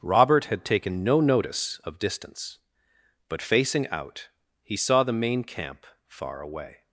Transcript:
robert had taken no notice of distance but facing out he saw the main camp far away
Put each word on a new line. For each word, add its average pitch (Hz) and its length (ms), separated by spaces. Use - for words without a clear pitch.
robert 127 440
had 101 200
taken 92 380
no 135 180
notice - 640
of 80 160
distance - 580
but 82 120
facing 131 480
out - 400
he 104 140
saw 131 260
the 123 100
main 117 300
camp 71 440
far 69 340
away 76 380